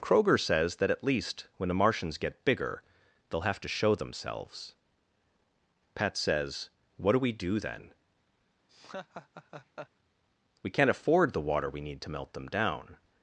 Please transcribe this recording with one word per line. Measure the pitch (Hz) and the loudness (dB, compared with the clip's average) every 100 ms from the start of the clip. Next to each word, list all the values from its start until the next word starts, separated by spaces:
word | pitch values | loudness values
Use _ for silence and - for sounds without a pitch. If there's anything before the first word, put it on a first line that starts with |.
Kroger | - 208 202 131 | 4 4 6 2
says | - 82 85 - | 4 2 0 0
that | 98 | 0
at | - | 0
least | 131 127 - - - _ | 0 -2 -4 -10 -16 _
when | 92 | -2
the | |
Martians | 90 104 110 87 - | 4 4 2 -6 -4
get | 76 - | -6 -2
bigger | - 104 65 - _ _ _ _ _ | 0 0 -2 -8 _ _ _ _ _
they'll | 82 | -4
have | 101 98 | -2 -4
to | - | -6
show | - 107 | 0 2
themselves. | 104 64 - 60 57 50 - - _ _ _ _ _ _ _ _ _ _ _ _ | 2 -2 -8 -8 -8 -10 -14 -18 _ _ _ _ _ _ _ _ _ _ _ _
Pat | - 101 - | -2 -2 0
says | - 76 71 - - _ _ - | 0 0 -2 -8 -14 _ _ -2
what | 92 | 2
do | 127 | 4
we | 131 | 2
do | 110 104 107 | -2 -2 -2
then? | 71 57 - _ _ _ _ _ _ _ _ - - 190 170 175 - - _ 147 _ - 151 _ _ _ _ _ _ _ | -4 -10 -16 _ _ _ _ _ _ _ _ -20 -16 -14 -14 -18 -18 -20 _ -20 _ -16 -16 _ _ _ _ _ _ _
We | 98 | -2
can't | - 139 | 4 4
afford | 104 - 170 156 | 4 4 6 4
the | 82 | 2
water | 76 73 139 | 2 0 0
we | 73 | -4
need | 73 69 | -8 -8
to | - | -8
melt | 73 67 | -8 -8
them | - 65 | -10 -4
down. | 95 107 69 53 - _ _ | 0 0 -2 -10 -20 _ _